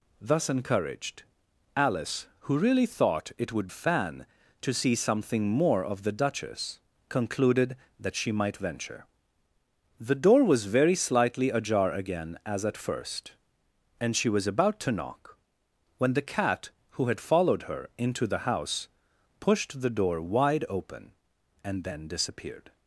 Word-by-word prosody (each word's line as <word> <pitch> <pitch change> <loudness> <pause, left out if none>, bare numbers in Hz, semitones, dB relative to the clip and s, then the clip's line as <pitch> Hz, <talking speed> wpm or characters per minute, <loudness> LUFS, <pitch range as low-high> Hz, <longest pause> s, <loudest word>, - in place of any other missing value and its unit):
Thus 155 +1 +1
encouraged, 130 -3 -2 0.5
Alice, - - 0
who 140 0 0
really 250 +5 +5
thought 290 +7 0
it 120 -1 -4
would 105 -4 -3
fan 65 -6 -2 0.3
to 135 - -1
see 125 -1 +2
something 110 -1 0
more 120 - +3
of 100 -1 -6
the 105 -1 -1
Duchess, 140 +6 -3 0.3
concluded 130 0 +2 0.2
that - - -5
she 115 - -1
might 105 -2 -1
venture. - - -8 0.9
The 125 +5 0
door 215 - +8
was 125 - +4
very 140 - +5
slightly 130 -3 +3
ajar 110 -5 +1
again 85 -4 -6
as 105 0 -4
at 105 - -2
first, - - -6 0.7
and 115 -2 0
she 120 - +3
was 105 -2 +1
about 205 - +2
to - - -1
knock, - - -7 0.6
when 130 0 +2
the 145 - +2
cat, 140 - -1 0.2
who - - -2
had - - -1
followed - - +3
her - - -8
into 120 +1 -1
the - - -2
house, - - -2 0.5
pushed 200 -9 +1
the 125 - +1
door 95 -8 0
wide 140 - +2
open 95 -2 -8 0.5
and 95 -2 -6
then 80 -4 -8
disappeared. - - -5
120 Hz, 145 wpm, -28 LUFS, 100-140 Hz, 0.9 s, door